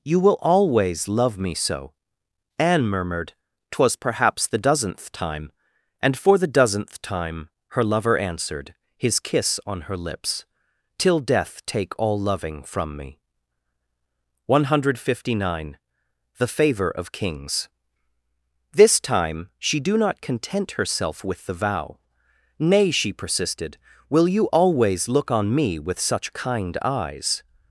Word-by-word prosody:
You 170 +6 +2
will 200 +2 +5
always 155 - +3
love 110 +1 +1
me 95 -3 -4
so?" 65 -3 -3 0.7
Anne 160 -5 +4
murmured, 90 -4 -4 0.4
'twas - - +3
perhaps - - +1
the - - -1
dozenth - - 0
time, 75 -1 -7 0.5
and 135 0 +2
for 195 +4 +6
the 185 - 0
dozenth 110 -7 +2
time 80 -4 -6 0.3
her 125 - +3
lover 110 +1 +2
answered, 85 -6 -5 0.2
his - - +2
kiss - - 0
on 100 -4 -6
her 95 +5 -7
lips," 85 -2 -5 0.5
Till 180 -3 +4
death 130 - -1
take - - -4
all 105 -2 0
loving 80 -8 -4
from 75 +3 -6
me." 70 +1 -15 1.3
One 140 +5 +5
hundred 140 -2 +1
fifty 120 -3 -2
nine 80 -6 -5 0.6
THE 125 - +2
FAVOR 130 -6 +1
OF 90 0 -8
KINGS 75 -9 -4 1.0
This - - +9
time 80 +2 -2
she 150 - +1
do 200 +9 +1
not 205 -4 0
content 180 - -4
herself - - -2
with - - -7
the 95 -3 -7
vow." 100 -4 -3 0.6
Nay," 195 +5 +5
she 110 - +1
persisted," - - -3 0.3
will 160 +4 +5
you 205 +4 +2
always 125 - +3
look 140 +3 +1
on 110 -2 +1
me 135 - +1
with 90 +4 -6
such - - -1
kind 110 -9 -4
eyes? - - -2
105 Hz, 140 wpm, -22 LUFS, -, 1.3 s, This